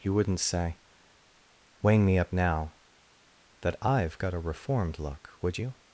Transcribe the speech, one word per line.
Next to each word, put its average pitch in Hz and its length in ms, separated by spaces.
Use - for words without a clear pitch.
You 98 120
wouldn't 98 260
say, 85 380
weighing 104 240
me 92 120
up 87 160
now, 82 400
that 90 200
I've 113 360
got 92 160
a 87 60
reformed 82 600
look, 71 300
would 90 160
you?" 123 160